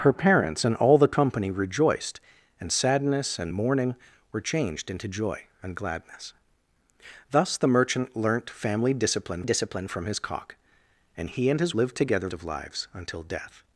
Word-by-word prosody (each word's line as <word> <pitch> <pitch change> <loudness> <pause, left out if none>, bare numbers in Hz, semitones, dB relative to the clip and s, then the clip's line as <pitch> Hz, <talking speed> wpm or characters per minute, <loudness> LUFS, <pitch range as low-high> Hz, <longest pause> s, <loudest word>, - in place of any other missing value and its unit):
Her 140 -2 +7
parents 165 - +4
and 115 -2 +3
all 145 +2 +8
the 145 -1 +7
company 120 -10 +1
rejoiced 95 -1 0 0.4
and - - -9
sadness 140 +1 +2
and 85 -1 -6
mourning 125 +5 0 0.4
were 110 - -4
changed 110 - -3
into 95 +3 -7
joy 105 0 -5
and 90 -1 -10
gladness. - - -8 1.0
Thus 150 +6 +3
the - - +2
merchant 125 0 +2
learnt 110 +2 0
family 120 +4 0
discipline 105 -7 -1
discipline 95 +1 -2
from 95 -3 -7
his 105 -1 -3
Cock - - -8 0.6
and - - -7
he 130 +1 +1
and 150 +4 +1
his 175 -5 0
lived 125 +2 0
together 95 -9 0
of 85 -1 -10
lives 80 -2 -6
until 85 -2 -10
death. 80 - -10
115 Hz, 160 wpm, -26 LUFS, 95-135 Hz, 1.0 s, all